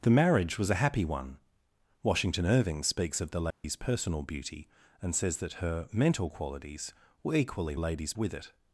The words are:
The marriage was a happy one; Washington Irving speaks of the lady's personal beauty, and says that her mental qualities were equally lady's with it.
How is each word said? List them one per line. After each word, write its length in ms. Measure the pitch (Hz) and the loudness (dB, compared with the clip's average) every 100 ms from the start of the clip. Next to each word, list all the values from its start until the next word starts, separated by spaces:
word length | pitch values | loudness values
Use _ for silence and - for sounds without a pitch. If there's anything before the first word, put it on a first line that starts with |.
The 80 | 120 | 8
marriage 480 | 123 170 135 85 - | 8 8 4 2 0
was 140 | 98 | 0
a 100 | 92 | 2
happy 240 | 143 127 | 2 2
one; 320 | 80 69 65 67 _ _ _ _ _ _ | 0 -2 -6 -14 _ _ _ _ _ _
Washington 420 | 117 90 98 85 | 0 2 0 0
Irving 380 | 87 127 104 76 | 4 4 2 0
speaks 400 | 71 - 85 - | -2 -2 -2 -2
of 80 | 78 | -4
the 100 | 87 | -2
lady's 360 | 82 - 76 | -4 -6 -8
personal 480 | - - 120 - 78 | -6 -4 -2 -2 -4
beauty, 440 | 69 73 - 78 76 _ _ _ | -4 -8 -8 -12 -16 _ _ _
and 160 | 90 | -4
says 220 | 85 92 82 | 0 -2 -2
that 240 | 87 - | -6 -4
her 260 | 85 82 - | -2 -2 -4
mental 380 | 104 151 160 82 | 2 2 2 -2
qualities 600 | - 73 69 73 76 - - _ _ | -4 -8 -8 -12 -12 -14 -16 _ _
were 140 | - | 0
equally 400 | 156 131 - 80 73 | 0 0 -2 -4 -2
lady's 360 | 82 80 78 | -2 -2 -4
with 200 | 110 107 | -2 -4
it. 180 | 71 - _ _ | -4 -12 _ _